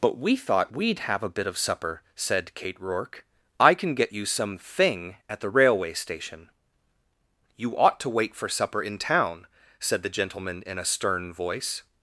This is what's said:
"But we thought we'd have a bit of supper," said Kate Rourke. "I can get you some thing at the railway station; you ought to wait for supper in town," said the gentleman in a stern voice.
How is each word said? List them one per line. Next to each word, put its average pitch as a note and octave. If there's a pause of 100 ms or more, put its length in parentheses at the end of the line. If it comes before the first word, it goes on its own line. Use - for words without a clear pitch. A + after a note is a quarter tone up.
"But -
we F#3
thought G2
we'd G3
have G2+
a G#2
bit G2
of F#2+
supper," E2+ (120)
said F#2
Kate F#2
Rourke. F#2 (340)
"I D3+
can F3
get A#2+
you G#2
some G2+
thing F#2+ (120)
at G#2+
the G#2
railway G#2
station; E2 (1080)
you A#2
ought -
to C#3
wait A2+
for -
supper G#2
in G#2
town," G2 (320)
said G2+
the F#2+
gentleman F#2+
in F#2
a F2
stern F2+
voice. F2+ (200)